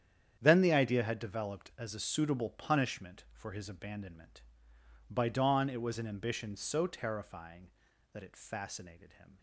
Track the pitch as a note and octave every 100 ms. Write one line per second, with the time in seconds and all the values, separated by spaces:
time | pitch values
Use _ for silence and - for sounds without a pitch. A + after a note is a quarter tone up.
0 | _ _ _ _ C#3 F3 F#3 D3 B2 B2
1 | A2 A2 A2 A2 G#2 G2 - - A#2 G#2+
2 | - - D3 C3+ A2 - - D3+ B2+ -
3 | F2 F#2 - - A2 G2 G2+ F#2 G#2 G#2
4 | G2 E2 E2 - - _ - - - -
5 | - G#2+ A#2+ A#2+ C3 C#3 C#3 B2+ A#2 A2+
6 | A2+ G2+ A2+ - G#2+ G2+ - D3+ F3+ -
7 | A#2 G#2+ - F2+ E2 E2+ F#2 _ _ _
8 | _ G#2+ F#2 - - G#2+ G2 - F2+ E2
9 | E2+ - F2+ G2